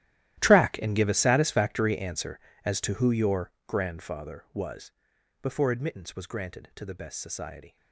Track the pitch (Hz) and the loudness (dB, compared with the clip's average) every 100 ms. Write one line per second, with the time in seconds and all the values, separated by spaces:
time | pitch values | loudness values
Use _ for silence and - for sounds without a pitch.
0 | _ _ _ - - 196 117 - 110 104 | _ _ _ -4 8 8 8 -2 -2 2
1 | 104 101 127 131 151 - 104 - 110 104 | 2 4 4 4 4 2 0 0 0 0
2 | 92 - 80 76 - _ 98 98 - 98 | -4 -6 -8 -10 -18 _ -4 -4 -4 0
3 | 123 117 104 95 87 _ - 107 92 82 | 2 4 2 2 -4 _ -4 -2 -2 -6
4 | - 76 76 71 _ 104 85 53 - _ | -8 -8 -8 -14 _ -6 -6 -8 -16 _
5 | _ _ _ _ 135 - 135 120 147 98 | _ _ _ _ -6 0 0 0 -4 -8
6 | 85 - 90 110 92 - - - 95 90 | -12 -12 -8 -8 -8 -10 -16 -14 -12 -10
7 | 80 - 85 - 78 73 69 _ _ | -10 -12 -10 -10 -10 -12 -18 _ _